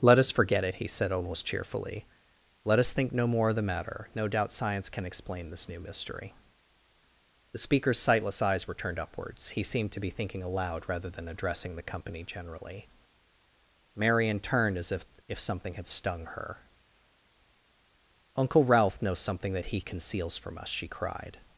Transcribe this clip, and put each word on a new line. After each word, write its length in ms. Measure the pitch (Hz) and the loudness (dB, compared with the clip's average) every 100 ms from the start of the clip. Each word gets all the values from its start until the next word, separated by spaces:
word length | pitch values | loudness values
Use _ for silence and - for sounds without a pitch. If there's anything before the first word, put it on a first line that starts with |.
"Let 180 | 120 123 | 10 8
us 120 | 131 | 8
forget 320 | - 101 101 | 4 2 2
it," 120 | 92 | 0
he 120 | - 104 | -4 -2
said 240 | - 92 | 0 0
almost 340 | 92 87 90 | 0 0 -2
cheerfully. 600 | - 95 - 104 92 98 - _ _ _ _ _ | 0 -4 -4 -6 -6 -8 -12 _ _ _ _ _
"Let 140 | 104 110 | 2 4
us 120 | 123 | 4
think 220 | - 127 | 2 0
no 140 | 123 120 | 0 2
more 220 | 117 110 | 4 2
of 60 | |
the 60 | 110 | 2
matter. 480 | 104 87 - - - | 0 -2 -6 -10 -10
No 120 | 113 107 | -4 -2
doubt, 260 | 107 101 | 0 2
science 360 | - 110 101 - | 0 0 -2 -4
can 160 | - | -6
explain 460 | 90 - - 92 82 | -4 -4 -4 -8 -6
this 180 | 85 - | -4 -4
new 100 | 85 | -6
mystery." 560 | 82 85 - - 98 - _ _ _ _ _ _ _ _ _ _ _ | -6 -4 -4 -6 -12 -18 _ _ _ _ _ _ _ _ _ _ _
The 80 | - | -4
speaker's 400 | - 139 135 117 | 2 2 4 6
sightless 420 | - 113 101 - | 6 4 2 2
eyes 260 | 101 95 - | 2 0 -2
were 80 | |
turned 240 | 87 95 85 | -4 -4 -4
upwards; 500 | 78 - - - - | -6 -8 -10 -6 -4
he 140 | - | 0
seemed 280 | 101 123 104 | 0 0 -2
to 80 | - | -4
be 100 | 98 | -6
thinking 320 | - 101 95 | -4 -6 -6
aloud 460 | 90 92 90 82 - | -4 -4 -2 -4 -4
rather 220 | 87 90 | -6 -6
than 180 | 85 82 | -8 -10
addressing 480 | - 92 82 92 | -4 -2 0 -2
the 80 | 82 | -6
company 400 | - 87 - 82 | -10 -10 -8 -10
generally. 680 | 85 95 87 80 - 98 - - _ _ _ _ _ _ _ _ _ | -10 -12 -12 -12 -12 -14 -16 -20 _ _ _ _ _ _ _ _ _
Marion 440 | - 110 117 113 104 | 0 4 4 2 0
turned 380 | - 127 110 90 | 0 2 2 0
as 140 | 87 | -2
if 140 | 95 - - - | -2 -6 -20 -10
if 120 | 104 | -2
something 340 | - 92 98 | -2 -2 -6
had 140 | 87 85 | -6 0
stung 400 | - 98 85 82 | 2 0 -6 -10
her. 380 | - - - - _ _ _ _ _ _ _ _ _ _ _ _ _ _ _ _ - | -10 -10 -12 -20 _ _ _ _ _ _ _ _ _ _ _ _ _ _ _ _ -2
"Uncle 260 | 131 160 | 4 4
Ralph 380 | 127 120 101 - | 6 6 6 2
knows 180 | 104 90 | -2 0
something 340 | - 92 98 | 0 -2 -4
that 140 | 92 - | -4 -4
he 140 | 104 | -6
conceals 560 | - 90 - 98 85 - | -6 -2 -2 0 -2 -4
from 200 | - - | -4 -8
us," 120 | - | -4
she 180 | - 82 | -4 -6
cried. 520 | - 90 - - - - | -6 -6 -6 -12 -16 -20